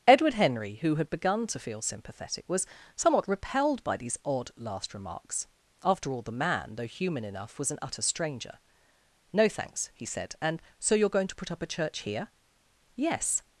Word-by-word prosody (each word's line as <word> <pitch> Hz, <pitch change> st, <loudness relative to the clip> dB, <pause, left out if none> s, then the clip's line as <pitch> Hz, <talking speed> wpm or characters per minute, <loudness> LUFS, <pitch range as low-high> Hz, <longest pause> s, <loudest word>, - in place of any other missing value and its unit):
Edward 300 Hz, +5 st, +11 dB
Henry, 110 Hz, -, +2 dB
who 155 Hz, -2 st, +3 dB
had 160 Hz, -1 st, 0 dB
begun 190 Hz, +7 st, +1 dB
to 140 Hz, -, -3 dB
feel 110 Hz, -2 st, -8 dB
sympathetic, -, -, -5 dB
was 185 Hz, +2 st, +2 dB, 0.3 s
somewhat 335 Hz, -, +5 dB
repelled 265 Hz, +7 st, +1 dB
by -, -, 0 dB
these 120 Hz, -1 st, -3 dB
odd 130 Hz, -4 st, -1 dB
last 105 Hz, -4 st, -6 dB
remarks. 95 Hz, -5 st, -5 dB, 0.4 s
After 185 Hz, -6 st, +2 dB
all 125 Hz, -3 st, -5 dB
the 115 Hz, -, -8 dB
man, 115 Hz, -3 st, 0 dB
though 120 Hz, +1 st, -5 dB
human 155 Hz, 0 st, -3 dB
enough, 100 Hz, +5 st, -10 dB
was 145 Hz, -, +2 dB
an 150 Hz, -, -4 dB
utter -, -, -6 dB
stranger. 135 Hz, +1 st, 0 dB, 0.7 s
"No, 220 Hz, +4 st, +7 dB
thanks," 205 Hz, -, -4 dB
he -, -, -11 dB
said. -, -, -5 dB
"And 160 Hz, +1 st, 0 dB, 0.2 s
so 220 Hz, -, +5 dB
you're 210 Hz, -1 st, +6 dB
going 195 Hz, -1 st, +2 dB
to -, -, -8 dB
put 190 Hz, -3 st, -8 dB
up 170 Hz, -, -7 dB
a 170 Hz, -, -4 dB
church 155 Hz, -2 st, -2 dB
here?" 105 Hz, -, -5 dB, 0.7 s
"Yes." 310 Hz, +6 st, +2 dB
160 Hz, 185 wpm, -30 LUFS, -, 0.7 s, Edward